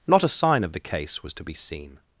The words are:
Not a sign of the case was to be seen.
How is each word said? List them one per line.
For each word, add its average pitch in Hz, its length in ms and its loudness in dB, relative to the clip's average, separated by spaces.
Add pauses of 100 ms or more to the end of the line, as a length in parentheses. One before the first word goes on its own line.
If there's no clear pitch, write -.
Not 185 160 8
a 160 60 2
sign 151 340 2
of 80 100 -4
the - 60 -6
case - 440 -6
was 78 120 -12
to - 80 -14
be 82 100 -10
seen. 71 460 -10 (220)